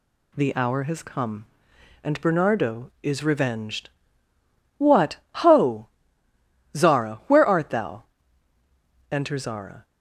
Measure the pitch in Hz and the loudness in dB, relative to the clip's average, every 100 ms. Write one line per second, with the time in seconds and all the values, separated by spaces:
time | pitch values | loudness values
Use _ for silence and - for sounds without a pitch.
0 | _ _ _ - 139 131 123 131 139 165 | _ _ _ -4 -2 0 -2 -2 -4 -8
1 | - - 117 107 - _ _ _ - _ | -10 -6 -6 -8 -14 _ _ _ -20 _
2 | - 147 170 170 190 214 123 113 127 _ | -8 -2 -2 0 0 0 -2 -6 -16 _
3 | 143 139 147 143 131 113 107 - - _ | -6 -4 -2 -2 -2 -4 -8 -12 -14 _
4 | _ _ _ _ _ _ _ _ 294 247 | _ _ _ _ _ _ _ _ 4 4
5 | 151 - _ - 339 302 143 110 110 _ | 4 -4 _ 2 6 6 4 -4 -16 _
6 | _ _ _ _ _ _ _ 151 170 135 | _ _ _ _ _ _ _ 2 4 4
7 | 110 110 _ 285 285 185 143 120 92 101 | -2 -12 _ 4 4 0 -2 -6 -6 -12
8 | _ _ _ _ _ _ _ _ _ _ | _ _ _ _ _ _ _ _ _ _
9 | _ 143 139 143 131 107 98 - _ _ | _ -6 -6 -8 -8 -10 -12 -18 _ _